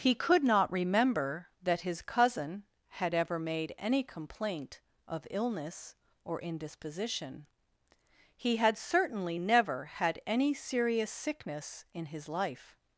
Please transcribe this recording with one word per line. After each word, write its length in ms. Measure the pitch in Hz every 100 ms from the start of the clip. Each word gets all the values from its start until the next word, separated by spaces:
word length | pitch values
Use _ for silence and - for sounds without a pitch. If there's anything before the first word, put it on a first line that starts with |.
He 140 | 262
could 280 | 240 - 349
not 280 | 269 208 180
remember 760 | 180 180 202 254 185 139 160 175 _
that 200 | 180 170
his 200 | 180 170
cousin 640 | - - 240 240 147 196 - _ _
had 260 | - 175
ever 240 | 170 165 170
made 380 | 160 160 160 -
any 240 | 214 269
complaint 800 | 262 - 151 - 214 165 135 - _ _ -
of 200 | 160 -
illness 640 | 196 240 196 151 - - - _ _
or 180 | - 165
indisposition; 1040 | 170 165 151 - 156 160 226 - 143 131 147 _ _ _ _ _ _ _ _
he 200 | _ 240
had 240 | 226 226 220
certainly 580 | - 349 370 214 180
never 520 | 170 185 240 190 131 147
had 340 | - 170 165
any 280 | - 233 285
serious 580 | 277 - 254 233 233 214
sickness 720 | - - 294 180 147 - - -
in 120 | 175
his 240 | 156 156 147
life. 480 | 165 190 127 - _ _